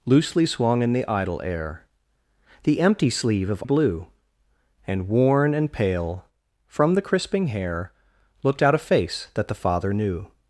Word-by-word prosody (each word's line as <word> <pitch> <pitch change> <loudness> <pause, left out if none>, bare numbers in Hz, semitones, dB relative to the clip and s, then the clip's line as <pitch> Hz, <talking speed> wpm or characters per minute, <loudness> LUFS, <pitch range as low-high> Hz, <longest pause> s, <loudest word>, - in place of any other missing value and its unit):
Loosely 155 +6 +4
swung 120 -4 +1
in 120 0 +1
the 125 +1 -1
idle 95 -5 -2
air 80 -3 -7 0.8
The 150 0 +2
empty 185 - +3
sleeve 105 -4 0
of 100 - -5
blue; 125 - 0 0.8
And 95 -1 -4
worn 135 +6 +4
and 150 0 -1
pale, 90 -3 -3 0.4
from 150 +5 +2
the 200 - +3
crisping 190 0 -1
hair, 90 - -5 0.5
Looked 140 +2 +1
out 140 - +6
a 155 - +3
face - - 0
that - - -3
the - - -7
father 90 +2 -1
knew. 100 -5 -3
120 Hz, 155 wpm, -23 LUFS, 95-150 Hz, 0.8 s, out